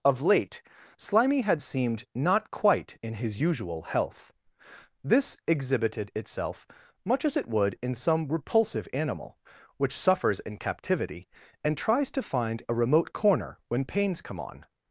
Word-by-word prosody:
Of 135 -2 +4
late, 470 - +3 0.3
Slimy 260 +6 +3
had 200 -9 +2
seemed 125 -4 -2
not 185 - +2
quite 210 - +2
in 115 0 -5
his 110 +3 -3
usual 110 - -1
health; - - -3 0.7
this 255 - +3
exhibited 120 -9 0
itself 110 - -5 0.4
much 255 +8 0
as 295 - +2
it - - -1
would 100 -3 +1
in 125 +1 -2
some 160 +6 +1
repulsive 165 +8 +1
animal, - - -4 0.4
which - - +1
suffers 185 - +3
in 105 -1 -9
captivity, - - -3 0.4
and 150 0 +1
tries 255 +5 +2
to 270 - -1
find 115 - -2
a 120 - 0
remote 130 +8 +3
corner 205 -5 +2
when 125 +3 0
pains 200 +2 -1
come - - -9
on. - - -10
145 Hz, 150 wpm, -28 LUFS, -, 0.7 s, Of